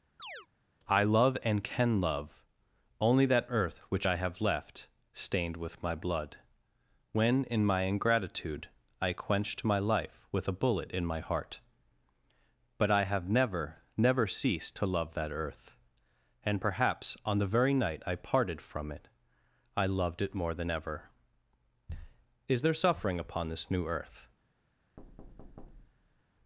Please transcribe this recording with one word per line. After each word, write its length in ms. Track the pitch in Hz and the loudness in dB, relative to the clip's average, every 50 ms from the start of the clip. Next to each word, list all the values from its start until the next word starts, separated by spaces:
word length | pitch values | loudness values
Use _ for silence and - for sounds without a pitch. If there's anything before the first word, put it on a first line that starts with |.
| _ _ _ - - 960 659 480 381 _ _ _ _ _ _ _ - - | _ _ _ -16 -14 -14 -14 -14 -16 _ _ _ _ _ _ _ -4 2
I 160 | 101 101 104 | 4 4 6
love 340 | 107 107 110 120 135 127 123 - | 6 6 6 6 4 2 0 -2
and 180 | 117 107 104 | 0 0 0
can 380 | 98 - - - 123 120 113 101 | -2 -4 0 2 2 4 4 2
love 440 | 90 82 73 71 73 73 - - _ _ _ _ _ _ _ _ _ _ _ _ | 2 0 -2 -4 -6 -10 -16 -20 _ _ _ _ _ _ _ _ _ _ _ _
only 240 | 107 113 127 135 135 | 2 4 6 6 6
that 200 | 127 127 123 117 - | 6 4 2 2 2
earth 300 | 120 113 95 82 - - - _ | 0 0 0 0 -4 -10 -6 _
which 180 | 95 92 - | -2 0 2
I 140 | 95 90 | 0 0
have 240 | 87 92 90 87 - | 2 0 -4 -2 0
left, 460 | 107 104 82 73 - - _ - - _ _ _ _ _ _ | 0 0 0 0 -4 -10 _ -18 -18 _ _ _ _ _ _
stained 420 | - - - - 92 87 85 82 | -8 -4 0 0 0 0 -2 -4
with 260 | 85 82 80 - - | -4 -6 -8 -8 -4
my 140 | - 85 82 | -4 -4 -4
blood, 400 | 80 85 90 87 80 76 73 - - _ _ _ _ _ _ _ _ _ _ _ _ _ _ - | -2 -2 -2 -2 -2 -2 -6 -12 -20 _ _ _ _ _ _ _ _ _ _ _ _ _ _ 0
when, 320 | 110 110 117 127 135 131 | 2 2 4 4 2 0
in 200 | - 120 110 107 | 0 0 2 4
my 180 | 101 95 92 92 | 4 4 2 2
ingratitude, 840 | 92 98 101 - 117 117 113 101 85 - - - 82 76 73 - - _ _ _ _ _ _ | 0 0 0 2 2 2 2 0 -4 -8 -6 -6 -6 -6 -6 -8 -14 _ _ _ _ _ _
I 140 | 95 92 90 | -4 -4 -2
quenched 500 | - - - 104 101 104 - - - - | -4 -2 0 0 0 0 -4 -8 -4 0
my 160 | 110 104 98 | 0 0 2
life 480 | 101 107 110 92 - - - - - _ - | 2 2 0 0 -2 -6 -14 -20 -12 _ -4
with 160 | 95 - - | -2 -2 -2
a 80 | 90 | -2
bullet 340 | - 131 131 107 85 71 - | 0 0 2 2 0 -2 -4
in 140 | - 95 85 | -4 -2 -2
my 160 | 85 80 80 | -2 -2 -4
heart. 400 | 85 - 85 80 - - - - _ _ _ _ _ _ _ _ _ _ _ _ _ _ _ _ _ _ _ _ _ _ _ | -2 -2 -2 -2 -2 -6 -16 -18 _ _ _ _ _ _ _ _ _ _ _ _ _ _ _ _ _ _ _ _ _ _ _
But 140 | _ 107 98 | _ 2 4
I 140 | 104 101 98 | 4 2 2
have 240 | 92 101 98 85 92 | 0 -2 -2 0 2
never, 480 | 107 123 131 117 92 85 76 71 82 - _ _ _ | 2 2 2 2 0 -4 -4 -4 -8 -18 _ _ _
never 320 | - 110 123 127 131 113 | 2 4 4 4 2 0
ceased 500 | 98 - - - 127 92 80 - - - | 0 -2 -2 0 0 0 0 -2 -6 -4
to 100 | - 104 | -2 -2
love 260 | 95 90 85 80 78 - | 0 0 0 -2 -2 -4
that 180 | 85 78 76 | -4 -4 -4
earth, 440 | 73 76 80 71 - - - - _ _ _ _ _ _ _ _ _ _ _ _ _ _ | -4 -4 -6 -6 -8 -12 -20 -20 _ _ _ _ _ _ _ _ _ _ _ _ _ _
and 180 | _ 107 107 | _ -2 -2
perhaps 600 | 98 107 104 92 107 127 110 85 - - - - - _ | 0 0 -2 0 2 2 0 0 -2 -6 -8 -8 -6 _
on 120 | 110 101 | 0 0
the 80 | 104 101 | 2 2
very 280 | 92 101 117 127 135 139 | 2 2 2 4 4 4
night 280 | 135 113 85 78 71 - | 2 2 0 -2 -4 -4
I 100 | 92 90 | -4 -4
parted 460 | 87 - - - 135 120 92 85 78 | -4 -4 0 0 0 0 0 -4 -8
from 300 | - - - 76 76 76 | -10 -10 -8 -8 -6 -6
it 180 | 73 73 - - _ _ _ _ _ _ _ _ _ _ _ _ _ | -8 -10 -14 -20 _ _ _ _ _ _ _ _ _ _ _ _ _
I 100 | 107 98 | -2 0
loved 360 | 95 98 92 90 87 87 - | 0 2 2 0 0 0 -2
it 120 | 101 98 - | -4 -4 -2
more 200 | 98 85 82 82 | -4 -2 -2 -2
than 160 | 80 85 85 | -2 -2 -2
ever. 400 | 82 80 80 80 76 73 - - _ _ _ _ _ _ _ _ _ _ _ _ _ _ _ - - - - - - _ _ _ _ _ _ | -2 -2 -4 -6 -8 -8 -10 -18 _ _ _ _ _ _ _ _ _ _ _ _ _ _ _ -12 -12 -12 -12 -16 -20 _ _ _ _ _ _
Is 140 | - 135 120 | -2 -2 2
there 120 | 127 160 156 | 2 0 2
suffering 460 | - - 180 165 - - 101 90 87 | 2 2 2 2 2 -2 -2 0 -2
upon 300 | 80 - - 87 85 80 | -4 -4 -4 -4 -2 -2
this 200 | 82 - - - | -4 -6 -2 0
new 160 | 95 90 85 | 0 0 0
earth? 440 | 80 85 76 - - - - - _ _ _ _ _ _ _ _ _ _ _ _ _ _ - - - - - - - - - - - - - - - - - - _ _ _ _ _ _ _ _ _ _ _ _ | 0 -4 -4 -6 -10 -18 -20 -20 _ _ _ _ _ _ _ _ _ _ _ _ _ _ -20 -20 -20 -18 -18 -18 -18 -18 -18 -20 -18 -18 -18 -18 -18 -18 -20 -20 _ _ _ _ _ _ _ _ _ _ _ _